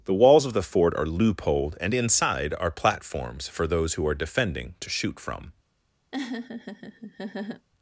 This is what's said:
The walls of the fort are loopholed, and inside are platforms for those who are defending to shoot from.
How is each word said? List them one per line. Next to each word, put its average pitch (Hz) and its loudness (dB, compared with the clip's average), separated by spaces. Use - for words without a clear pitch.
The 95 0
walls 135 10
of 123 -4
the 104 2
fort 85 2
are 76 0
loopholed, 80 0
and 98 -2
inside 120 0
are 87 -2
platforms 69 -4
for 82 -4
those 82 0
who 78 -2
are 76 0
defending 76 -4
to - -12
shoot - -6
from. - -12